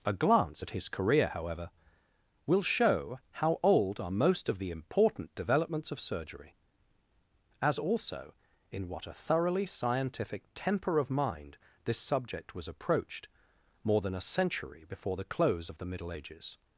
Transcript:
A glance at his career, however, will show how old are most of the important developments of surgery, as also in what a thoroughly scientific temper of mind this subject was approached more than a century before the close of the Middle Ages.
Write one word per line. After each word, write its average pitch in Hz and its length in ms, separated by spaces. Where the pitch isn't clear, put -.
A 104 100
glance 131 500
at - 100
his - 180
career, 104 460
however, 85 360
will 185 160
show 120 560
how 160 320
old 110 340
are 92 140
most 147 360
of 101 100
the 92 120
important - 640
developments 147 560
of 139 80
surgery, 78 560
as 143 180
also 147 560
in 98 160
what 85 220
a - 40
thoroughly 180 540
scientific 123 760
temper 185 440
of 131 120
mind 90 460
this 113 160
subject 120 560
was 90 140
approached - 580
more 107 180
than 92 140
a 90 60
century 80 680
before 95 300
the 95 120
close 98 400
of 90 120
the 95 60
Middle 87 280
Ages. 80 480